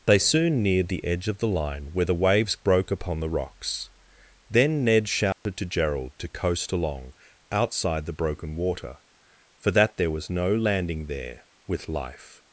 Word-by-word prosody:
They 105 - +9
soon 155 +3 +4
neared 95 -2 +3
the 90 0 -4
edge 85 +2 -2
of 105 -2 -1
the 115 - 0
line 75 -6 -3
where 90 -1 +1
the 90 - +2
waves 95 +4 +4
broke 95 0 +2
upon 90 -4 -4
the 80 0 -3
rocks. 80 - -4 0.6
Then 140 +5 +4
Ned 110 -2 +5
shouted 100 0 0
to 100 - -3
Gerald 75 -7 -2
to - - -7
coast 85 -1 -2
along, 75 -8 -3 0.4
outside 80 -2 0
the 85 - -6
broken 75 0 -4
water; 90 +1 -4 0.6
for - - 0
that 105 0 +5
there 80 - +1
was 80 +3 -6
no 90 +3 +1
landing 90 -8 0
there, 70 -4 -9 0.2
with - - -5
life. 75 -5 -8
90 Hz, 170 wpm, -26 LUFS, 80-105 Hz, 0.6 s, They